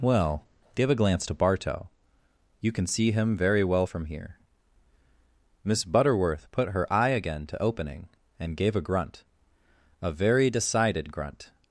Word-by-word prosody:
"Well, 90 - +2 0.3
give 130 +2 +1
a 145 - +5
glance 95 -6 +2
to - - -5
Bartow. 95 +1 0 0.7
You 110 +1 0
can 95 -5 -2
see 110 +5 +2
him 110 0 +1
very 100 +2 +3
well 90 0 +2
from 85 -3 -5
here." 75 -1 -12 1.3
Miss 110 +1 +1
Butterworth 90 - +2
put 125 -2 -1
her 90 -3 -2
eye 120 +4 +5
again 85 - -3
to - - -9
opening, 100 -9 -3 0.3
and 80 -1 -6
gave 105 +6 +1
a 100 - +1
grunt, 90 0 -4 0.8
a 85 - -2
very 115 - +4
decided 110 -9 +1
grunt. 75 -1 -10
95 Hz, 155 wpm, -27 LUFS, 85-115 Hz, 1.3 s, a